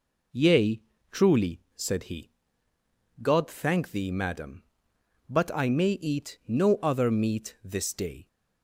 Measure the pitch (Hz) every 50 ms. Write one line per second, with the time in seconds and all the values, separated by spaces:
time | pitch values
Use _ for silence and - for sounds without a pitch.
0 | _ _ _ _ _ _ - 123 147 170 175 135 107 107 113 113 _ _ _ _
1 | _ _ - - 196 196 160 117 101 87 85 - _ _ _ - - - 101 90
2 | - - 92 78 - _ _ _ _ _ _ _ _ _ _ _ _ _ _ _
3 | _ _ _ - 117 135 147 165 156 - - - - 147 175 180 143 - - 101
4 | 95 95 92 95 98 90 82 78 78 69 69 87 _ _ _ _ _ _ _ _
5 | _ _ _ _ _ - 127 156 175 - - 156 139 123 123 151 180 202 202 -
6 | 160 156 143 143 _ - - _ _ - 110 135 185 208 202 - - 156 135 131
7 | 123 120 113 107 110 113 110 110 110 - - _ - 92 98 95 - - - -
8 | 98 82 69 65 - _ _ _ _ _ _ _